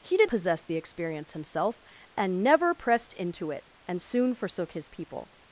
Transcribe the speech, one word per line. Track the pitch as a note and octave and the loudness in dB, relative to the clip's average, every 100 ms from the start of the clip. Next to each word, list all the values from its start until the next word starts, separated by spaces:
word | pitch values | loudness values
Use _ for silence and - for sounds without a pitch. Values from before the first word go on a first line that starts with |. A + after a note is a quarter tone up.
He | - F#4+ | 0 4
did | G#4+ | 4
possess | A#3 F3 D#3+ | 4 2 0
the | - E3 | -2 -4
experience | - - E3 D#3 D3+ | -4 -6 -4 -4 -8
himself, | E3 D3+ D#3+ G3 A#3+ - - - - | -8 -4 0 0 -2 -16 -20 -10 -2
and | G3 F#3 | 0 2
never | A3+ D#4 F4 | 6 6 4
pressed | E4+ - A#3 - | 0 2 2 0
into | - F3 E3 D#3+ | -6 -6 -4 -6
it | C3+ - - - | -6 -10 -16 -8
and | F3 | -6
soon | - B3 B3+ | 0 2 2
forsook | A#3+ G3 - E3+ | 0 -4 -4 -6
his | E3 - | -6 -10
people. | - E3 - - - - | -12 -10 -10 -12 -20 -20